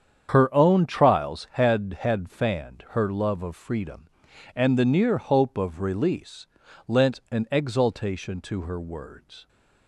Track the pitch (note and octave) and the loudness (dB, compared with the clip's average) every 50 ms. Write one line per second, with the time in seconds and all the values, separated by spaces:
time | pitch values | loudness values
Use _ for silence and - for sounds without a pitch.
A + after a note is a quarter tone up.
0 | _ _ _ _ _ - - C3 C3 - - C#3+ D3+ F3 F#3+ F#3+ E3+ - - - | _ _ _ _ _ 2 4 4 4 4 4 4 6 6 6 4 2 0 2 4
1 | D3 C3 G#2 D#2 D2 C#2+ D2+ - - _ - - B2+ A#2+ A2+ G#2+ G2+ G2 G2 - | 4 4 4 4 0 -6 -8 -10 -14 _ -2 0 2 2 2 0 -2 -8 -10 -6
2 | - A#2+ A2+ G2+ F2 - - - B2 A2+ G2 D#2+ C#2 B1+ - - - - - A#2+ | -2 -2 -2 -2 -4 -10 -6 -4 -2 -2 -2 -4 -8 -14 -18 -20 -20 -6 -2 -2
3 | G#2+ G2 G2 G2+ G#2 G#2 G#2 F2 F2+ F2 E2 - - - B2 A2 F#2+ D#2+ - C#2+ | -2 -2 -2 -2 -2 -2 -2 -4 -8 -10 -10 -12 -8 -6 -6 -6 -6 -8 -12 -18
4 | D2+ _ _ _ _ _ - - - - _ B2 B2+ C3 C3 B2 B2 B2 C3+ F3 | -20 _ _ _ _ _ -20 -20 -20 -14 _ 0 0 2 4 4 4 4 4 2
5 | A3 B3 G#3 - - - C#3 C3+ C3+ B2+ _ G#2 F#2+ F2+ D#2 D#2+ G2 F#2+ F#2 G2+ | 2 2 0 -2 0 2 2 2 2 2 _ -4 -4 -4 -4 -4 -4 -4 -2 0
6 | C#3+ F#3 D3+ F#2 - - - - - _ _ _ _ - - - _ - A2+ B2+ | -2 -2 -2 -4 -10 -16 -20 -20 -20 _ _ _ _ -20 -20 -20 _ -2 2 2
7 | C3+ C3+ - - _ _ A#2+ A2+ A2+ - C#3 D3 D3+ C3 G#2+ C3 B2+ A#2 G2 - | 2 2 0 -6 _ _ -4 -4 -2 0 -2 -2 -2 -2 -2 0 0 0 -2 -4
8 | A2+ G2+ F#2+ F2 - - F#2+ F2+ - - A2 F#2+ E2 E2+ F2+ F2 E2+ E2 E2 D#2 | -6 -6 -6 -6 -8 -10 -10 -10 -8 -8 -8 -8 -6 -6 -8 -8 -8 -10 -12 -12
9 | C2 - - - _ _ - - - _ _ _ _ _ _ _ _ | -12 -14 -20 -20 _ _ -20 -20 -20 _ _ _ _ _ _ _ _